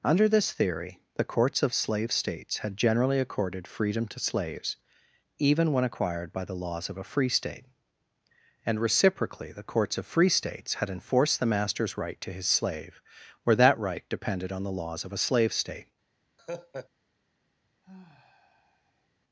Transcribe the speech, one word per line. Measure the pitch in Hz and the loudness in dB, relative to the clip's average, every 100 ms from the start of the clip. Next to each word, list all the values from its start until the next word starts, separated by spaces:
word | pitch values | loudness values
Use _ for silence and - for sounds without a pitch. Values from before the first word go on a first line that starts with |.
Under | 113 175 214 | 4 4 6
this | 214 - | 4 2
theory, | - 95 85 90 - _ - | 0 0 0 -6 -12 _ -4
the | |
courts | - - 127 - | -2 2 2 2
of | 131 | 0
slave | - - 107 113 | 0 0 0 0
States | - - 85 - - | -2 -2 -6 -6 -6
had | 107 | -6
generally | 101 117 113 131 135 | 2 2 4 2 0
accorded | 131 - 92 92 85 | -2 -2 -4 -4 -10
freedom | - 107 107 113 | -2 0 0 -4
to | - | -4
slaves, | - 104 82 78 - - _ _ _ _ _ _ | -4 -2 -2 -4 -8 -10 _ _ _ _ _ _
even | 143 147 165 | 2 4 4
when | 135 | 2
acquired | 123 - 95 85 85 | 0 0 -2 -2 -6
by | 95 | -6
the | 92 | -6
laws | 92 87 85 - | -4 -4 -4 -6
of | 92 | -8
a | |
free | 95 - 131 | -4 0 2
State, | - 85 - - _ _ _ _ _ _ _ _ _ | 0 -4 -10 -18 _ _ _ _ _ _ _ _ _
and | - 107 | -2 0
reciprocally | 113 - 190 - 110 - 78 | 2 4 4 2 -4 -4 -12
the | 98 - | -10 0
courts | 117 104 - | 2 2 -2
of | - | 0
free | 160 185 | 4 4
States | - - 92 - | 4 -2 -8 -8
had | - 95 | -4 -4
enforced | 92 - 127 143 - | -4 2 2 4 2
the | |
master's | 120 104 104 - 107 - | 2 2 0 -2 -4 -2
right | 87 - | -6 -6
to | - | -10
his | 90 - | -6 -2
slave | - 104 78 85 - _ - - - | 0 0 -4 -10 -18 _ -20 -20 -4
where | - | 2
that | 110 127 107 | 6 6 6
right | 101 85 _ | -2 -4 _
depended | 101 - 95 92 | -6 -4 -4 -4
on | 95 | -4
the | 98 | -4
laws | 92 82 82 | -4 -6 -6
of | 92 | -8
a | 98 | -4
slave | - 127 113 | 0 2 2
State. | - - 80 - _ _ _ _ _ - 170 - 135 - _ _ _ _ _ _ _ _ _ - 190 175 139 _ _ _ _ _ _ _ _ _ _ _ | 0 -6 -10 -14 _ _ _ _ _ -12 -12 -10 -14 -14 _ _ _ _ _ _ _ _ _ -20 -20 -20 -20 _ _ _ _ _ _ _ _ _ _ _